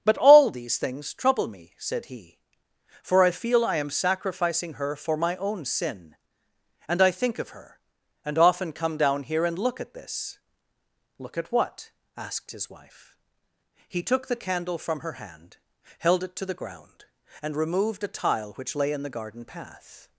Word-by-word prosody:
"But 215 0 +4
all 285 -3 +11
these 120 -1 -2
things 140 +3 -5
trouble 265 0 +2
me," 90 -6 -15
said - - -4
he; 100 -10 -15 0.6
"for 185 0 +5
I 180 - +5
feel 235 +6 +2
I - - 0
am 145 -2 -2
sacrificing 180 -2 0
her 145 0 -4
for 155 +2 -2
my 170 +3 -1
own 200 -1 -4
sin; 90 - -3 0.7
and 175 +4 +1
I 185 0 +8
think 235 +6 -2
of - - -5
her, - - -19 0.5
and 150 +1 -4
often 175 0 +5
come 160 0 -3
down 140 -2 +2
here 160 +4 -1
and 170 0 -2
look 250 +5 -2
at - - -9
this." - - -7 0.8
"Look - - -12
at - - -5
what?" - - -1 0.3
asked - - -6
his - - -6
wife. - - -22 0.7
He 175 - -3
took 260 +7 0
the 245 - -1
candle 180 -5 -3
from 160 -2 -4
her 165 -2 -7
hand, 85 -6 -16 0.4
held 180 +2 +3
it 180 0 -10
to 195 - -5
the 185 - -4
ground, - - -13 0.4
and 150 0 -5
removed 190 +7 -1
a - - -2
tile 105 - -2
which 130 +4 -7
lay 145 0 0
in 145 -1 -4
the 145 - -6
garden 115 -1 -9
path. - - -15
170 Hz, 180 wpm, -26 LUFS, 145-190 Hz, 0.8 s, all